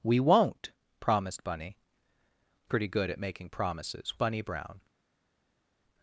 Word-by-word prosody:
"We 120 +2 +5
won't," 130 - +5 0.3
promised 100 -5 +1
Bunny. 90 +1 -7 0.9
Pretty 105 -4 0
good 95 0 0
at - - -6
making 90 -3 -7
promises, - - -4
Bunny 110 -2 0
Brown. 105 -2 -8
100 Hz, 110 wpm, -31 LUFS, 90-110 Hz, 0.9 s, We